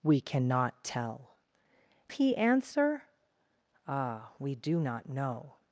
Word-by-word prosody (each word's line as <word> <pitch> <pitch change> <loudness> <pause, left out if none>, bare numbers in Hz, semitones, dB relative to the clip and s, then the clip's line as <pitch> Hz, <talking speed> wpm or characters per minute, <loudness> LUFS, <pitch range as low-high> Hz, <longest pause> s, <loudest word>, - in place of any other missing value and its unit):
We 155 -4 +6
cannot 125 -3 +1
tell; 120 +1 -6 0.7
He 270 -3 +3
answer? 285 +5 +3 0.8
Ah, 130 -6 -4
we 140 0 -4
do 150 +8 0
not 125 -6 -3
know. 135 -3 -5
135 Hz, 105 wpm, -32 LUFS, 125-180 Hz, 0.8 s, We